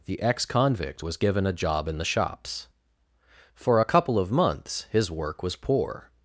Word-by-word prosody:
The 95 - -6
ex 120 +3 +2
convict 120 - 0
was 80 +1 -6
given 100 +1 +1
a 95 - +1
job 75 -2 -1
in 80 -1 -4
the 80 - -4
shops. 65 -2 -2 0.9
For 120 -3 +3
a 110 - +6
couple 130 -6 +4
of 95 -2 0
months - - 0
his 110 -4 +2
work 80 -2 -6
was 90 0 -3
poor. - - -2
95 Hz, 180 wpm, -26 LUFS, 80-110 Hz, 0.9 s, a